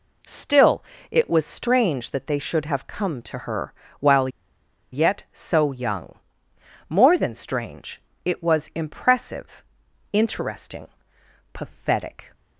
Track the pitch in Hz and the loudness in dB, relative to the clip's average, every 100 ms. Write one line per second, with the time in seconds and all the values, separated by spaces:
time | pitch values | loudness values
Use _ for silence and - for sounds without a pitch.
0 | _ _ - - - 285 196 98 - - | _ _ -6 -4 2 6 6 4 -6 -20
1 | - 165 - 165 - - - 254 208 135 | -2 0 2 0 0 -4 0 2 2 0
2 | - 135 - 147 - 160 147 143 - - | -4 -6 -4 -4 -2 -4 -2 -6 -6 -6
3 | 196 131 - 123 - 107 73 _ - - | -4 -4 -8 -8 -4 -4 -4 _ -20 0
4 | 143 139 131 - _ _ _ _ _ 131 | 4 4 2 -6 _ _ _ _ _ 0
5 | 165 202 _ - - 165 147 127 120 98 | 0 0 _ -6 0 2 0 -2 -4 -4
6 | 69 - _ _ _ _ - - _ 165 | -8 -20 _ _ _ _ -20 -20 _ 4
7 | 262 349 151 110 - 127 107 73 - - | 6 6 0 -4 -4 -4 -4 -12 -16 -18
8 | _ _ 180 - 165 160 - 170 156 - | _ _ -4 -2 0 0 0 -6 -6 0
9 | - 254 - 78 - - _ _ _ _ | 2 2 0 -6 -12 -20 _ _ _ _
10 | _ 202 226 - 123 101 - 78 90 _ | _ 0 0 -2 -4 -6 -8 -8 -14 _
11 | _ _ _ _ _ - - - - 113 | _ _ _ _ _ -12 -12 -8 -2 -2
12 | - - - _ _ | -2 -16 -20 _ _